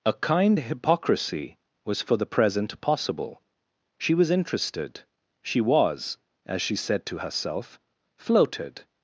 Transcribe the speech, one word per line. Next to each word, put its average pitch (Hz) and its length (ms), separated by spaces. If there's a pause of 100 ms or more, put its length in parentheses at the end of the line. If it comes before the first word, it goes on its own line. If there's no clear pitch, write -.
A 110 100
kind 190 460
hypocrisy 120 1000 (280)
was 104 180
for 120 140
the 104 120
present 104 520
possible; - 640 (560)
she - 160
was 165 160
interested; 127 720 (420)
she - 180
was, 107 580 (280)
as - 160
she 104 140
said - 300
to 82 180
herself, 82 540 (380)
floated. 147 680 (180)